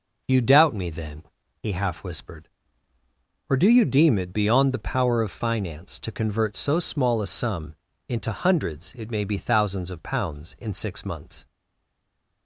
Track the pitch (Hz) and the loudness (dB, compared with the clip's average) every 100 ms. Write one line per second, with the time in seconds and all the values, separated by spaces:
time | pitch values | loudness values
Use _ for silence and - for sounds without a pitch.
0 | _ _ - 131 117 139 160 107 87 82 | _ _ 0 2 6 6 6 2 -4 -4
1 | 78 76 - _ _ _ 107 90 95 - | -8 -10 -16 _ _ _ -6 -2 -2 -4
2 | 90 85 - 82 - _ _ _ _ _ | -8 -8 -10 -16 -16 _ _ _ _ _
3 | _ _ _ _ _ 135 190 240 165 127 | _ _ _ _ _ 2 6 6 6 4
4 | 160 104 90 104 104 123 139 127 - 131 | 4 4 0 0 2 4 4 0 -4 0
5 | 127 117 107 - 117 113 95 78 - - | 2 2 -2 -2 -2 -2 -4 -8 -10 -8
6 | - - 110 104 107 - - 165 170 - | -8 -2 -2 0 -2 -2 -2 0 0 0
7 | 127 113 101 - 120 90 76 - _ _ | 0 0 -2 -2 -2 -2 -6 -12 _ _
8 | - 117 - 104 180 180 95 78 - 123 | -6 -4 -4 -2 0 2 0 -6 -12 -12
9 | 113 110 101 98 - 110 104 95 87 87 | -6 -4 -2 -2 2 2 2 -2 -4 -8
10 | - 131 92 76 76 - 110 98 104 - | -4 -4 -4 -6 -10 -8 -6 -4 -4 -4
11 | 98 80 - - - _ _ _ _ _ | -6 -8 -10 -18 -20 _ _ _ _ _
12 | _ _ _ _ | _ _ _ _